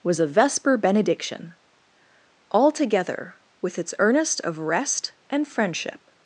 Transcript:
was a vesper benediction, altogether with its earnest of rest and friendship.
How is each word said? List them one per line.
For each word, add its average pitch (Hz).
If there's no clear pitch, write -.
was 170
a 165
vesper 247
benediction, 196
altogether 214
with 185
its 170
earnest 269
of 160
rest 165
and 294
friendship. -